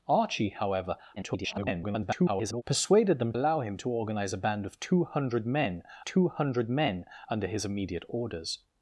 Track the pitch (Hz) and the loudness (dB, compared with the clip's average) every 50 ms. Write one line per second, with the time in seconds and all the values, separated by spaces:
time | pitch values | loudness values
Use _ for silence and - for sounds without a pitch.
0 | _ - 143 208 226 - - - 113 98 - - 104 98 98 95 90 90 85 - | _ 4 4 4 4 2 0 0 0 0 0 -2 0 0 0 0 0 -2 -6 -6
1 | - - - - 95 - - 98 101 - - 101 101 120 160 175 - 104 101 113 | -6 -14 -12 -10 -4 -4 -4 -4 -4 -4 -4 -2 -2 -2 -2 -2 -2 -2 -2 -2
2 | 104 98 113 - 180 175 101 98 113 101 - - - - 139 - - - 190 214 | -2 -2 2 2 2 4 4 0 0 -2 -4 -6 -4 -2 -2 -2 4 6 6 6
3 | 233 190 165 123 120 117 113 120 135 151 160 151 123 104 101 90 - 123 120 117 | 6 4 2 2 2 0 0 0 0 2 2 0 0 -2 -4 -4 -4 -2 -2 -2
4 | 110 104 110 104 101 98 101 95 95 110 107 104 98 95 - _ - - 185 180 | -2 -2 -2 -2 -2 -2 -4 -2 -2 -2 0 0 -4 -6 -8 _ 0 2 2 2
5 | 160 - - 147 139 127 120 120 104 117 131 151 143 101 87 85 - - - - | 2 2 0 -2 0 2 0 0 0 0 0 0 0 0 -2 -6 -10 -14 -20 -14
6 | - - - 190 180 170 - - 151 143 123 123 117 110 123 147 156 123 98 87 | -14 0 2 4 4 4 2 0 -2 0 0 0 0 0 2 2 2 2 0 -2
7 | - - - - - - 113 110 98 92 104 107 - 98 101 101 98 90 90 82 | -6 -10 -16 -18 -6 -4 -2 -2 0 -2 -2 -2 -2 -2 -2 -2 -2 -2 -4 -6
8 | - - - 117 120 117 95 82 82 - - - _ _ _ _ | -6 -4 -4 -4 -4 -4 -6 -6 -6 -8 -8 -10 _ _ _ _